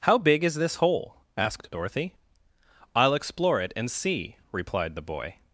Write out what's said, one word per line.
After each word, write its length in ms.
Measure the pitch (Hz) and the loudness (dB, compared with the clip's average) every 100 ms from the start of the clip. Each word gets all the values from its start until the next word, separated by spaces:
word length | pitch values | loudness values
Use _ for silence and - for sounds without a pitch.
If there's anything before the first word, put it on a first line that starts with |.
"How 160 | - 240 | 4 4
big 260 | 151 151 | 6 4
is 120 | 170 | 2
this 200 | 151 160 | 0 -4
hole?" 420 | - 170 160 - - _ - | 2 2 2 -4 -16 _ -2
asked 320 | 107 - - | -2 -4 -10
Dorothy. 460 | 85 85 135 180 - _ _ _ _ _ _ - | -6 -4 -4 -6 -10 _ _ _ _ _ _ -2
"I'll 180 | 117 135 | 2 4
explore 480 | 139 - - 180 123 | 2 -4 -2 0 2
it 100 | 92 | 0
and 160 | - 117 | -4 -4
see," 480 | - 190 151 80 - _ | -4 -4 -4 -6 -14 _
replied 440 | 92 - 95 82 78 | -8 -4 -2 -2 -6
the 60 | |
boy. 380 | 76 76 64 - _ | -8 -8 -8 -12 _